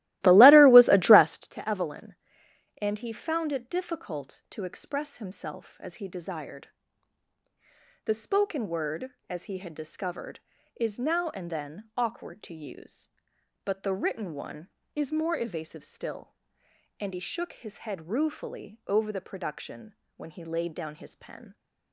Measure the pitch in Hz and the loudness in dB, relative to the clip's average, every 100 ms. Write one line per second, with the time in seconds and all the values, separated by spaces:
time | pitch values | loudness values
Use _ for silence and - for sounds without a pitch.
0 | _ _ 185 185 254 302 285 247 240 190 | _ _ 6 10 12 12 12 10 10 4
1 | 170 202 147 - - - - 190 160 147 | 10 10 8 -2 -10 -10 -6 -4 -4 -6
2 | - - _ _ _ _ _ - 208 208 | -14 -20 _ _ _ _ _ -6 -6 -4
3 | 233 220 - 330 311 277 220 349 359 330 | -8 -8 -4 -2 -2 -4 -2 -6 -4 -8
4 | - 151 135 - _ - 185 - - - | -6 -8 -8 -18 _ -8 -8 -8 -6 -6
5 | 202 - 190 - 160 143 - - 180 - | -6 -8 -10 -8 -10 -10 -16 -14 -14 -10
6 | 190 175 170 165 127 139 - _ _ _ | -10 -8 -8 -8 -10 -14 -20 _ _ _
7 | _ _ _ _ _ _ _ _ _ _ | _ _ _ _ _ _ _ _ _ _
8 | - 220 - 392 415 285 202 165 151 160 | -4 -4 0 0 0 -2 -4 -2 -2 -4
9 | 262 _ _ 180 - 185 185 156 156 - | -8 _ _ -10 -6 -8 -8 -10 -10 -6
10 | 185 170 - - _ _ _ - 226 208 | -6 -6 -10 -14 _ _ _ -4 -4 -2
11 | 269 349 349 196 170 160 143 160 220 - | -2 -2 -4 -6 -6 -6 -6 -12 -10 -4
12 | 233 220 160 175 - 160 143 - - - | -4 -4 -14 -14 -16 -12 -12 -12 -14 -14
13 | - _ _ _ _ _ - 196 202 190 | -14 _ _ _ _ _ -6 -4 -4 -2
14 | 339 226 190 143 - 151 175 _ _ - | -4 -4 -8 -8 -10 -12 -16 _ _ -6
15 | 277 311 320 330 226 165 160 156 - - | -2 -2 -2 -2 -4 -6 -8 -12 -14 -8
16 | 160 - - _ _ _ _ _ _ _ | -8 -8 -14 _ _ _ _ _ _ _
17 | 202 180 - - 349 - 220 - 226 185 | -8 -6 -6 -6 -8 -10 -14 -12 -10 -10
18 | 160 240 311 - 151 123 120 208 - 202 | -4 -2 -2 -4 -10 -10 -12 -14 0 0
19 | 214 196 - 185 165 - - 117 110 _ | 0 -6 -8 -6 -6 -8 -14 -14 -16 _
20 | _ - 165 185 165 165 170 160 156 151 | _ -16 -14 -12 -4 -4 -2 -6 -8 -10
21 | 143 - - - - - _ _ _ | -14 -14 -16 -18 -18 -20 _ _ _